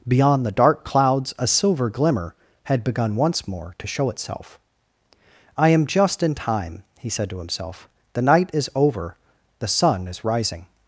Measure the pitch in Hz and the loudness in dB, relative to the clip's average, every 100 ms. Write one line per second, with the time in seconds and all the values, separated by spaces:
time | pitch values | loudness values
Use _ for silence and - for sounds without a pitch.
0 | 120 127 139 139 117 95 127 - - 135 | 2 2 4 2 0 6 6 4 0 2
1 | 135 135 135 - 127 - 202 156 120 117 | 4 2 -2 -4 -2 2 0 0 -2 0
2 | 156 120 85 _ _ _ - 131 117 120 | 0 0 -4 _ _ _ -2 0 0 -2
3 | 113 107 156 - - 92 82 - 101 - | -2 0 0 -2 -8 -12 -12 -12 -10 -4
4 | 135 - - - - - _ _ _ _ | -4 -4 -10 -12 -14 -20 _ _ _ _
5 | _ _ _ _ _ - 160 160 143 190 | _ _ _ _ _ 2 4 4 2 2
6 | 196 - 165 147 - 110 82 90 _ _ | 0 0 -2 -2 -4 -4 -4 -12 _ _
7 | 113 - 98 92 85 - 85 85 - _ | -8 -6 -6 -6 -10 -8 -10 -14 -20 _
8 | _ 120 131 165 180 151 135 135 147 107 | _ -2 4 4 2 -4 -4 0 0 0
9 | 85 - _ _ _ _ 113 - 170 98 | -10 -12 _ _ _ _ -4 2 2 0
10 | 92 90 113 117 110 82 92 _ | -6 -6 -2 -2 -2 -8 -16 _